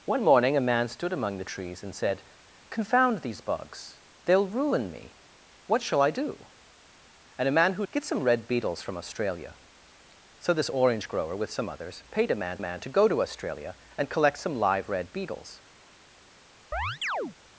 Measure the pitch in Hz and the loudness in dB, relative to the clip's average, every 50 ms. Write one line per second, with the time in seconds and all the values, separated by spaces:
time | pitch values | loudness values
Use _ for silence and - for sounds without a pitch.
0 | - - 220 269 226 165 139 123 120 131 147 143 127 123 120 117 120 117 - - | 0 0 0 4 8 8 8 8 8 6 4 2 4 4 2 2 0 -2 -4 -6
1 | 175 175 185 151 113 101 101 95 95 - - - 92 87 90 - - 98 92 - | -4 -4 -2 -2 -2 -2 -2 -4 -6 -8 -8 -8 -8 -8 -8 -8 -10 -12 -6 -2
2 | 117 101 98 90 - - - - - - - - - - - 226 208 - - 254 | -2 -2 -2 -4 -8 -20 -20 -20 -20 -20 -20 -20 -18 -8 -6 -6 -2 2 4 4
3 | 254 254 226 170 - 127 104 - - - 90 78 - - - - - - - - | 4 4 2 0 -4 -6 -8 -6 -4 -4 -4 -4 -4 -14 -14 -16 -16 -16 -20 -20
4 | - - - - - - 180 190 202 185 202 247 294 302 240 147 110 90 78 55 | -20 -20 -20 -6 2 4 4 4 4 0 -2 -2 0 2 0 0 -2 -4 -8 -12
5 | - - - - - - - - - - - - - - 208 247 - - 175 143 | -16 -18 -20 -20 -20 -20 -20 -20 -20 -20 -20 -20 -2 0 0 0 0 0 2 4
6 | 139 147 165 247 302 277 - - - - - - - - - - - - - - | 4 4 2 0 -4 -4 -6 -10 -16 -20 -20 -20 -20 -20 -20 -20 -20 -20 -20 -20
7 | - - - - - - - - 127 135 139 160 165 185 190 180 208 - - 285 | -20 -20 -20 -20 -20 -20 -6 -2 0 2 4 4 4 4 2 -2 -6 -4 -4 -6
8 | 285 - 320 214 135 123 120 117 107 - 123 120 110 95 85 - - - 95 87 | -4 -2 -4 0 4 4 2 2 2 0 0 0 0 -2 -4 -4 -6 -8 -8 -8
9 | - - - - 107 98 90 87 71 - - - - - - - - - - - | -8 -10 -6 -4 -2 -2 -4 -6 -10 -14 -16 -20 -20 -20 -20 -20 -20 -20 -20 -20
10 | - - - - - - - - - - 175 156 147 - 139 131 127 127 117 110 | -20 -20 -20 -20 -20 -20 -20 -4 0 0 2 2 0 0 2 4 4 4 4 2
11 | 98 - - 95 80 80 90 101 107 - - - 120 95 76 - 82 87 - - | -4 -4 -4 -4 -2 -2 -2 -4 -4 -4 -4 -6 -4 -6 -6 -8 -12 -12 -12 -16
12 | - - - 214 233 - 135 107 95 90 90 90 98 87 90 92 - 135 135 196 | -18 -6 -2 -2 0 0 0 -2 -2 -6 -6 -6 -6 -6 -6 -6 -10 0 2 4
13 | 208 220 156 120 95 - - - - 87 73 73 73 85 - - - - - - | 4 4 4 2 0 -2 -2 -8 -8 -8 -8 -8 -10 -12 -12 -14 -20 -14 -6 -6
14 | 143 - - 170 151 143 - - - 185 147 117 107 95 98 98 92 - 101 90 | -4 -2 2 4 4 4 2 2 -6 -6 -2 2 2 2 2 2 -2 -4 -4 -6
15 | 87 87 - 95 98 - - - - - - - - - - - - - - - | -6 -6 -10 -10 -8 -8 -10 -12 -12 -18 -20 -20 -20 -20 -20 -20 -20 -20 -20 -20
16 | - - - - - - - - - - - - - - 640 719 932 - - - | -20 -20 -20 -20 -20 -20 -20 -20 -20 -20 -20 -20 -14 -10 -6 -4 -4 -4 -6 -4
17 | - - - 698 440 262 175 - - - - | -4 -2 -2 -2 -4 -6 -10 -14 -20 -20 -20